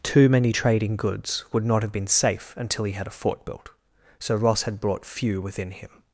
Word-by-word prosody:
Too 140 Hz, -3 st, +7 dB
many 125 Hz, -2 st, +4 dB
trading 110 Hz, -2 st, +1 dB
goods -, -, -3 dB
would 115 Hz, -1 st, 0 dB
not 110 Hz, -2 st, +2 dB
have 110 Hz, -2 st, -4 dB
been 100 Hz, -2 st, -5 dB
safe -, -, +3 dB
until 110 Hz, -2 st, -3 dB
he 100 Hz, -, -4 dB
had 100 Hz, -1 st, -7 dB
a -, -, -13 dB
fort -, -, -3 dB
built, -, -, -13 dB, 0.5 s
so 110 Hz, -, -2 dB
Ross 115 Hz, 0 st, +2 dB
had 110 Hz, -4 st, -6 dB
brought 100 Hz, -2 st, -3 dB
few 105 Hz, -6 st, -3 dB
within 95 Hz, -1 st, -8 dB
him. 95 Hz, -, -16 dB
110 Hz, 215 wpm, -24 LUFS, 100-115 Hz, 0.5 s, Too